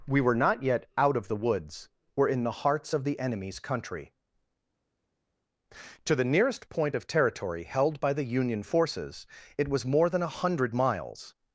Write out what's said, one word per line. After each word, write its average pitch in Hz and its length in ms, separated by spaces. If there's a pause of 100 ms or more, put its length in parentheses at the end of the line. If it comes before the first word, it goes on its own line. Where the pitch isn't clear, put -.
We 135 120
were 123 140
not 143 300
yet 127 340
"out 139 180
of 110 120
the 113 80
woods;" 101 540 (260)
were 139 120
in 123 160
the 117 80
hearts 147 440
of 143 100
the 143 160
enemy's 98 400
country. 92 540 (1900)
To 160 100
the 127 100
nearest 185 460
point 147 260
of - 140
territory 101 560
held 143 340
by 143 140
the 143 100
Union 120 400
forces 98 640 (300)
it 147 100
was 135 180
more 147 240
than 175 140
a 165 60
hundred 139 440
miles. 101 600 (200)